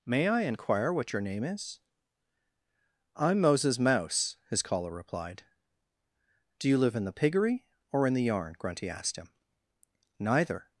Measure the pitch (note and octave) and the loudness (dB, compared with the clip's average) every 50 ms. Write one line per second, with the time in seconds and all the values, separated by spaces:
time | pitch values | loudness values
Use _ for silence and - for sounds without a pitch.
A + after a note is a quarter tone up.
0 | _ A#2+ A#2+ C3+ E3 G3+ A3+ A#3+ G#3+ C#3 A2+ - - - G#2+ G2+ A2+ D#3 F3+ D#3+ | _ 0 0 2 2 2 0 0 0 -2 -4 -4 0 0 0 2 2 0 -2 -2
1 | A#2+ - - G#2 G2+ G2 F#2+ G#2 A#2 E3 G3+ G3+ - - - _ _ _ _ _ | -4 -4 -4 -4 -4 -4 -4 -4 -4 -6 -6 -8 -10 -14 -14 _ _ _ _ _
2 | _ _ _ _ _ _ _ _ _ _ _ _ _ _ _ _ _ _ _ _ | _ _ _ _ _ _ _ _ _ _ _ _ _ _ _ _ _ _ _ _
3 | _ _ _ - D3+ E3 G3 G#3 F3+ D3+ D3 C3+ - C#3 B2 A#2+ B2 C3 C3 G#2+ | _ _ _ 0 2 2 4 6 6 6 6 6 4 0 2 4 4 4 4 4
4 | E2 D#2+ - - - - - _ _ _ A2+ G2+ - - G#2 F2+ F2+ F2 E2+ F2 | 0 -2 -2 -2 -2 -2 -6 _ _ _ -4 -4 0 0 -2 -2 -2 -4 -8 -10
5 | F2 _ - F2 E2+ F2 F#2+ - - _ _ _ _ _ _ _ _ _ _ _ | -10 _ -8 -8 -8 -10 -12 -16 -20 _ _ _ _ _ _ _ _ _ _ _
6 | _ _ _ _ _ _ _ _ _ _ _ _ - C#3 C3+ C3 C3 A#2+ A2 A#2 | _ _ _ _ _ _ _ _ _ _ _ _ 2 2 4 4 4 2 2 0
7 | G2+ F#2+ - - D3+ D3+ D#3+ G3 G#3 A3+ B3 B3+ _ _ _ _ _ _ - C#3 | -4 -4 -2 0 0 2 2 2 0 0 -2 -4 _ _ _ _ _ _ -2 0
8 | C#3 B2+ C3 B2+ B2 A#2 G#2+ F#2+ E2 D#2+ E2 _ - F#2 F2 - - F2+ D#2+ - | 2 2 2 2 2 0 0 -2 -4 -8 -10 _ -8 -8 -6 -6 -8 -8 -8 -6
9 | - - - - E2+ - _ _ _ _ _ _ _ _ _ _ _ _ _ _ | -6 -6 -8 -8 -16 -16 _ _ _ _ _ _ _ _ _ _ _ _ _ _
10 | _ _ _ _ G#2 G#2 A#2+ D3 E3+ - E2+ F#2+ - _ _ _ | _ _ _ _ 0 2 4 2 2 0 -4 -6 -8 _ _ _